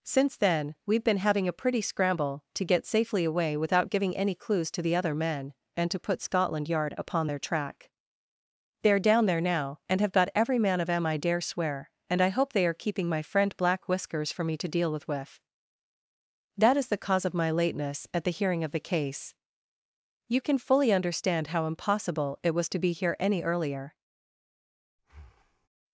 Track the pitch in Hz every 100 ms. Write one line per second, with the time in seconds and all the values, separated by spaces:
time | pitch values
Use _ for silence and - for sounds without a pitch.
0 | - 262 277 - 190 160 143 - - 226
1 | 226 202 208 202 185 - 254 247 - -
2 | 185 175 143 139 _ - 175 180 - 220
3 | 226 196 165 165 160 151 156 180 202 196
4 | 190 180 202 180 - 196 165 - 165 170
5 | 175 151 165 147 139 - _ - 170 -
6 | - 190 - 185 185 151 151 165 151 -
7 | - 170 156 143 - 160 143 - - _
8 | _ _ _ _ _ _ _ _ 208 202
9 | 208 226 214 165 180 170 139 143 - 185
10 | 208 - 180 - 226 247 208 185 170 175
11 | 165 156 170 175 - - 160 139 147 _
12 | _ 180 190 190 277 208 175 165 214 190
13 | 175 160 156 202 202 - 180 185 - 185
14 | - 156 151 - 165 160 165 170 170 151
15 | - 143 135 - _ _ _ _ _ _
16 | _ _ _ _ _ - 220 285 262 202
17 | - 185 180 175 160 160 170 113 143 143
18 | - 170 180 165 196 170 160 151 - 170
19 | 143 139 - _ _ _ _ _ _ _
20 | _ _ _ 240 - 277 - 277 262 190
21 | 175 170 190 165 151 170 160 160 - 202
22 | - 156 143 139 175 160 170 175 175 165
23 | 175 - 202 190 170 175 151 139 139 _
24 | _ _ _ _ _ _ _ _ _ _
25 | _ 76 64 _ _ _ _ _ _